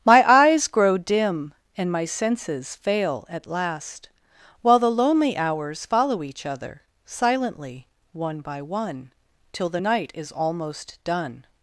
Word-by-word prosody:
My 240 +3 +9
eyes 290 +5 +8
grow 195 -4 +3
dim 185 -6 -1 0.2
and 180 -2 -3
my 165 -1 -2
senses 165 - -4
fail 200 -1 -2
at 165 -2 -10
last, 170 -3 -6 0.5
While 240 +1 +7
the 240 -1 +3
lonely 270 +3 +2
hours 155 -1 -4
Follow 235 - +1
each 140 0 -12
other, 140 0 -9 0.2
silently, 220 - -3 0.2
one 160 -3 -7
by 145 -1 -10
one, 145 - -7 0.4
Till 180 -2 -3
the 175 0 -4
night 210 - -1
is 155 -2 -11
almost 160 -1 -6
done. 165 -8 -5
175 Hz, 140 wpm, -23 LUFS, 150-230 Hz, 0.5 s, My